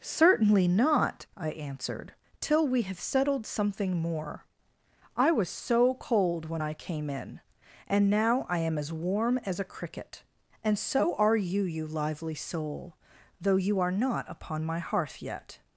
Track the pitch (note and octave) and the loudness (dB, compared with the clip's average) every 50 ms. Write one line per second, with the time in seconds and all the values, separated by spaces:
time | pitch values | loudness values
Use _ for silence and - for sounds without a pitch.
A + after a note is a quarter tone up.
0 | - - - - D#4 F4+ F#4+ - A3 G#3 G#3 G3 F3+ F3 F3 G3 B3 D#4 D#4 A3+ | -10 -10 2 6 6 6 6 6 4 4 6 4 4 4 4 4 4 4 4 2
1 | E3 - - _ - _ _ - F3 D#3 - - D3 C#3+ C3+ C#3 - - A2+ - | 0 -2 -4 _ -20 _ _ -8 -6 -6 -6 -6 -8 -8 -8 -8 -6 -6 -6 -6
2 | - - - _ _ _ _ _ - - D4+ D#4+ D#4+ C4 B3+ B3+ G3 F#3 F#3+ - | -8 -12 -18 _ _ _ _ _ 0 2 2 4 4 2 2 0 0 -2 -6 -8
3 | - - - C4 C#4 C#4 C#4 C4 A3 - - - G3+ G#3 G3 - G3+ F#3 F3+ E3+ | -8 -2 0 2 2 2 0 -2 -4 -6 -4 -2 -2 -2 -2 -2 -2 -2 0 -2
4 | D#3+ E3+ E3 D#3 D#3 D3+ - D#3+ - _ _ _ _ _ _ _ _ _ _ _ | -2 -2 -2 -4 -6 -8 -10 -12 -14 _ _ _ _ _ _ _ _ _ _ _
5 | _ _ _ - C4 D#4+ E4+ B3+ F3+ - - - - - A#3 A#3 B3 B3+ B3+ B3+ | _ _ _ 2 4 4 4 2 0 -2 -4 -12 -2 2 4 6 6 4 4 0
6 | - - A#3+ G#3 F#3 F3 E3+ E3 D#3 D#3 E3 D#3+ D#3 D3+ D#3 - - - E3 D3+ | -2 2 2 4 4 2 0 -2 -4 -6 -4 -4 -4 -4 -6 -8 -6 -6 -4 -4
7 | D3+ D3 C#3 C3 F#2+ G#2 B2 - _ _ _ _ _ - - - - - G3+ G3+ | -2 -4 -4 -4 -6 -8 -12 -14 _ _ _ _ _ -20 -20 -20 -6 0 2 2
8 | G3+ G3 G3+ G#3 A3 A#3 A#3+ C4+ - - F3 E3+ E3 E3 D#3+ D3+ D3 D3 E3 D#3+ | 4 4 4 2 2 2 0 0 0 -2 -2 0 0 0 0 -2 -2 -4 -6 -4
9 | E3 F3+ G3 G#3 A3+ A#3+ B3 B3+ - G3 F3+ G3+ F#3+ - - - A#3 - - - | -2 -2 0 0 0 0 0 0 -2 -2 -4 -4 -4 -8 -6 -10 -10 -8 -8 -10
10 | - _ - - _ _ _ _ _ _ _ _ - G#3+ G#3+ - - - - C4+ | -12 _ -16 -20 _ _ _ _ _ _ _ _ 0 0 0 0 -2 -2 0 2
11 | D4+ E4+ - - G#3 G#3+ A3+ A3 G3 F3 F3+ G3+ G3+ F3+ D#3+ D#3+ D#3 D3+ D#3 D#3 | 2 2 2 2 2 4 4 2 0 0 0 0 0 0 -2 -4 -6 -4 -2 -2
12 | D3+ D#3 D#3 - E3 D#3+ D#3 - - - - D#3+ D#3 D3+ D3 C#3+ C3 E3+ - _ | -2 -2 -2 -4 -6 -8 -6 -8 -8 -6 -6 -4 -4 -4 -6 -8 -10 -14 -18 _
13 | _ _ - - - _ _ _ F3 G3 F#3+ G3 F3+ G3 G#3 F#3+ F3+ F3+ F#3 G3 | _ _ -20 -20 -20 _ _ _ 0 2 2 4 2 2 2 2 2 0 0 0
14 | A#3+ C4+ G3+ C#3 - - E3 _ - - D#3+ D#3 D#3 E3 E3 E3+ E3+ - - F#3+ | 0 0 0 -2 -4 -6 -12 _ -8 -6 -4 -4 -2 -4 -4 -4 -4 -2 -2 -2
15 | D#3 - - - D3 B2+ G2+ - - - - - _ _ _ | -2 -2 -8 -12 -10 -8 -8 -10 -12 -16 -20 -20 _ _ _